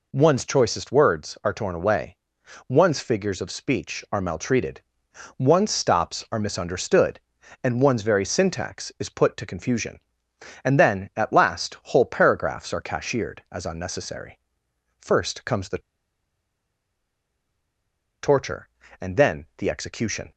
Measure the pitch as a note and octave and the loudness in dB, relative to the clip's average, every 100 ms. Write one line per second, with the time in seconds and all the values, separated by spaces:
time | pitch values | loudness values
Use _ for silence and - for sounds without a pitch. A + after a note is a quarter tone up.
0 | _ C3+ D#3 B2+ - C#3 A2+ G#2 - B2+ | _ 2 4 4 2 2 2 0 0 4
1 | C3 E2 - - G#2 F#2+ G2+ E2+ F#2+ G2 | 4 2 -8 -6 -6 -4 -6 -2 0 0
2 | B1 _ _ _ _ - _ C3 F#3 C#3 | -4 _ _ _ _ -20 _ 4 4 2
3 | - A2 G2+ F#2 F#2+ - - A2+ D2 - | -2 -2 -2 -4 -8 -8 -2 -2 -4 -12
4 | - G#2 F2+ E2 - C3 D#2 C2+ _ _ | -6 -4 -4 -6 0 0 0 -10 _ _
5 | _ - - - C3+ F3 G#3+ - - F2+ | _ -20 -20 -2 4 4 2 0 2 2
6 | E2 - - A2+ G#2 - F2 - - F#3 | 0 -6 -8 -4 -4 -6 -6 -6 2 4
7 | F#2+ - _ _ - - C3 A#2+ C#3 A#2+ | 2 -2 _ _ -20 -6 -4 2 2 2
8 | G#2 G2+ G2 - F#3+ - G#2 - - - | 2 2 2 0 0 0 -10 -10 -16 -10
9 | G#2 - D3+ - A2+ F#2 - A#2+ - - | -10 0 0 0 -10 -6 -2 -2 -4 -12
10 | _ _ _ _ - - C3 C#3 D3+ G2 | _ _ _ _ -20 -4 2 4 4 2
11 | G2 - G#2+ D#3 B2+ E2+ - - - C#3+ | -6 -4 2 4 4 0 -10 -12 0 2
12 | A2+ - E3 G2+ D#2 B1+ - F2 - D#2 | 2 4 4 4 -2 -6 -8 -8 -6 -8
13 | - A#2+ E2 - _ F#2 F2+ E2 F2 - | -4 -4 -4 -8 _ -10 -8 -8 -8 -8
14 | - - - - _ _ _ _ _ _ | -10 -12 -14 -20 _ _ _ _ _ _
15 | - E3 F#2+ - - A2 F#2 - _ _ | 0 0 0 -8 -4 -4 -4 -10 _ _
16 | _ _ _ _ _ _ _ _ _ _ | _ _ _ _ _ _ _ _ _ _
17 | _ _ _ _ _ _ _ _ _ _ | _ _ _ _ _ _ _ _ _ _
18 | _ _ - C3+ - - - _ _ - | _ _ 0 0 0 -12 -14 _ _ -12
19 | F#2 F#2 C#3 D2 C#2+ _ F#2 D2 - - | -4 2 2 2 -12 _ -4 -4 -10 -6
20 | A2+ - - | -4 -4 -10